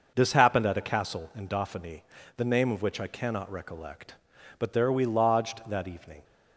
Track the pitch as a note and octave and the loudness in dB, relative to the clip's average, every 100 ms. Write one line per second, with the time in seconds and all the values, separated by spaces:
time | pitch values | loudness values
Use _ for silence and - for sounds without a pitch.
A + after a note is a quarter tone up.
0 | _ - B2+ D3 B2 B2 G#2+ F#2+ - A2 | _ 0 4 6 6 6 2 -2 -2 -2
1 | G2 F#2 E2 A2 F#2+ G2+ G2 F#2+ E2+ D#2 | -2 -8 -12 -12 -6 -4 -4 -8 -12 -14
2 | _ - - - A#2+ A#2+ B2+ G2+ G2+ - | _ -20 -20 -6 0 2 2 0 -2 -4
3 | G2 - A#2+ G#2+ F#2+ F#2 - E2 D#2+ - | -10 -6 -4 -4 -6 -10 -10 -12 -12 -14
4 | - - _ _ - - A#2 A#2 B2 C3 | -20 -20 _ _ -20 -8 -2 2 2 2
5 | B2+ A2 A#2 A2+ A2+ - A2+ G2+ F#2 E2+ | 2 4 4 4 0 -10 -6 -6 -6 -12
6 | - D2 _ _ _ | -16 -20 _ _ _